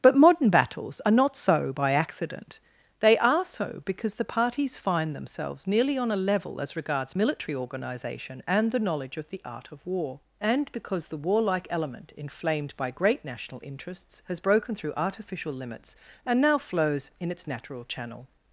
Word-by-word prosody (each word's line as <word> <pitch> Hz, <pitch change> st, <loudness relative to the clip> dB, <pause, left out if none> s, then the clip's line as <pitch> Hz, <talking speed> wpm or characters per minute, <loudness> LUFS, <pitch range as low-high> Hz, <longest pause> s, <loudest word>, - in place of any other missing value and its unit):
But 260 Hz, +2 st, +9 dB
modern 315 Hz, -4 st, +9 dB
battles 170 Hz, -5 st, +2 dB
are 210 Hz, -, +5 dB
not 265 Hz, +4 st, +5 dB
so 155 Hz, -, +3 dB
by 140 Hz, 0 st, +1 dB
accident; 150 Hz, +3 st, -2 dB, 0.4 s
they 220 Hz, +1 st, +8 dB
are 305 Hz, +10 st, +4 dB
so 360 Hz, -, -6 dB
because 205 Hz, +2 st, -3 dB
the 235 Hz, -, -2 dB
parties 245 Hz, +4 st, -1 dB
find 160 Hz, -5 st, -1 dB
themselves 135 Hz, -, -8 dB
nearly 250 Hz, +7 st, +2 dB
on 240 Hz, -3 st, 0 dB
a 190 Hz, -2 st, 0 dB
level 200 Hz, -5 st, -1 dB
as 140 Hz, +4 st, -6 dB
regards 140 Hz, -1 st, -3 dB
military 205 Hz, -, 0 dB
organisation 130 Hz, 0 st, -7 dB
and 215 Hz, +5 st, +2 dB
the 255 Hz, -, +1 dB
knowledge 150 Hz, -, -3 dB
of 155 Hz, -1 st, -9 dB
the 190 Hz, -, -9 dB
Art -, -, -12 dB
of 145 Hz, +1 st, -17 dB
War, 160 Hz, -7 st, -4 dB, 0.2 s
and 260 Hz, +7 st, +1 dB
because 190 Hz, -8 st, -5 dB
the 155 Hz, -, -7 dB
warlike 185 Hz, +3 st, +1 dB
element 155 Hz, -6 st, -5 dB
inflamed 150 Hz, 0 st, -4 dB
by 130 Hz, -2 st, -3 dB
great 200 Hz, -, +1 dB
national 130 Hz, -1 st, -10 dB
interests 160 Hz, +6 st, -12 dB
has 180 Hz, -2 st, -4 dB
broken 210 Hz, +6 st, +2 dB
through 155 Hz, -7 st, -6 dB
artificial 185 Hz, -1 st, -4 dB
limits 130 Hz, -4 st, -10 dB, 0.3 s
and 245 Hz, +1 st, +3 dB
now 300 Hz, 0 st, +6 dB
flows 155 Hz, -, -1 dB
in 175 Hz, -1 st, -4 dB
its 180 Hz, 0 st, -8 dB
natural 130 Hz, -2 st, -8 dB
channel. 120 Hz, 0 st, -8 dB
180 Hz, 175 wpm, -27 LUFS, 145-225 Hz, 0.4 s, But